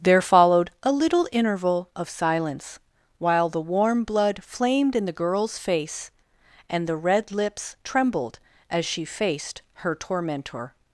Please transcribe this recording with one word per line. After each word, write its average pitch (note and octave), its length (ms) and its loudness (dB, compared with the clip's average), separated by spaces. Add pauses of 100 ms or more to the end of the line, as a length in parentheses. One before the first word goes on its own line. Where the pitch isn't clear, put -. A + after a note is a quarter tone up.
There F#3 200 6
followed F3 500 6 (100)
a C4+ 120 2
little E4 360 2
interval F#3 640 0
of E3+ 140 -8
silence, D#3+ 720 -2 (380)
while E3+ 320 2
the E3 100 -2
warm G#3+ 460 0
blood G#3 360 0
flamed C4 540 0
in G#3+ 80 0
the F3+ 80 -4
girl's F#3 460 -2
face - 520 -4 (600)
and E3+ 180 -2
the E3 80 -2
red F#3 360 0
lips G#3 520 -6
trembled G#3 560 -2 (300)
as E3 160 -2
she - 180 -6
faced - 580 -6 (220)
her E3+ 100 -2
tormentor. D3 800 -6 (200)